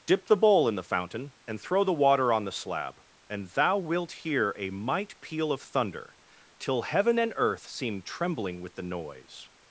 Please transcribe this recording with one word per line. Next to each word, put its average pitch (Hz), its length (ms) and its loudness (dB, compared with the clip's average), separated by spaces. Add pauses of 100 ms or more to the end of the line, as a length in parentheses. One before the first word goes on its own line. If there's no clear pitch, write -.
Dip 190 200 2
the 208 100 6
bowl 185 300 6
in 107 80 2
the 95 80 -4
fountain, 113 500 -4 (140)
and 110 140 -6
throw 196 220 0
the 185 100 2
water 139 400 6
on 107 120 2
the 98 60 -4
slab, 78 500 -6 (280)
and 101 180 -6
thou 160 300 2
wilt 175 460 -4
hear 131 340 0
a 95 140 -6
might 131 500 -4
peal 156 300 -4
of 135 100 -2
thunder, 104 560 -4 (400)
till 127 260 -2
heaven 214 360 2
and 233 160 -2
earth 113 320 0
seem 107 340 -6
trembling 104 600 -4
with 90 120 -10
the 92 100 -8
noise. 80 680 -10 (180)